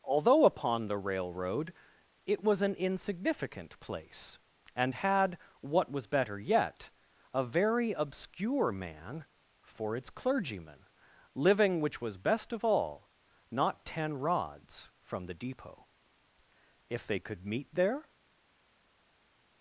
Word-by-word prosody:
Although 235 - +7
upon 115 -4 +3
the 105 0 -1
railroad, 95 - -3 0.5
it 415 - 0
was 210 -2 +4
an 200 -1 +2
insignificant 185 - -3
place, - - -9 0.4
and 125 +1 +1
had, 195 +4 +3 0.2
what 165 +2 +2
was 140 -2 -5
better 125 -8 0
yet, - - +1 0.4
a 135 +1 +1
very 215 - +2
obscure 180 - -1
man 95 - -9 0.4
for 110 0 -5
its 125 - -7
clergyman, 110 - -3 0.5
living, 190 +3 +5
which 150 -2 -2
was 110 -5 -5
best 220 - +1
of 230 -1 -5
all, 195 - +1 0.4
not - - 0
ten 155 -1 -3
rods 140 - -3
from 90 - -7
the 90 - -8
depot. 125 +9 -11 1.0
If - - -6
they - - -1
could 90 - -10
meet 115 +7 -5
there? 210 - +1
145 Hz, 120 wpm, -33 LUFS, -, 1.0 s, Although